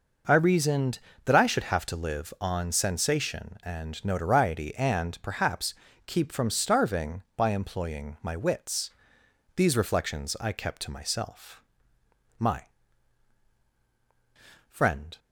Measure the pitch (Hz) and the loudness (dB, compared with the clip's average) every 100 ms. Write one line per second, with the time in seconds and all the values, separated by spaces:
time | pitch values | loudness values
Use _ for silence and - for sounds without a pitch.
0 | _ _ - 151 170 180 147 143 135 - | _ _ 4 6 6 4 4 2 0 -2
1 | - - - 139 240 - - 87 - 85 | -12 -8 4 6 6 0 0 -2 -2 -4
2 | 82 73 76 - 95 90 87 - 101 87 | -2 -4 -6 -6 -2 -2 0 0 0 0
3 | - 151 - - - - 87 82 80 80 | 0 0 -2 -8 -12 -12 -10 -8 -8 -6
4 | 101 90 85 135 104 80 76 - 135 95 | -2 -2 4 4 4 0 -6 -2 0 0
5 | 85 - - - 180 - - - - _ | -2 -6 -10 -2 -2 -2 -8 -10 -20 _
6 | - 175 147 - 117 - - 240 180 92 | -4 -2 -2 -2 0 0 2 2 4 0
7 | 76 87 - - 113 101 98 95 85 76 | -2 -8 -10 0 2 2 -2 -4 -4 -4
8 | 73 76 85 82 151 - - - - _ | -8 -8 -6 -2 -2 -2 -4 -6 -6 _
9 | _ _ _ _ _ - 180 123 95 92 | _ _ _ _ _ 2 4 4 2 0
10 | - 76 71 - 110 - 87 - - 69 | 0 -6 -6 -6 -6 -4 -6 -6 -10 -8
11 | 69 - 104 - - - _ _ _ _ | -6 -4 -6 -10 -20 -20 _ _ _ _
12 | _ _ _ _ 113 - - _ _ _ | _ _ _ _ 0 0 -8 _ _ _
13 | _ _ _ _ _ _ _ _ _ _ | _ _ _ _ _ _ _ _ _ _
14 | _ _ _ _ - - _ - 120 71 | _ _ _ _ -20 -20 _ 0 2 2
15 | 78 - _ | -10 -18 _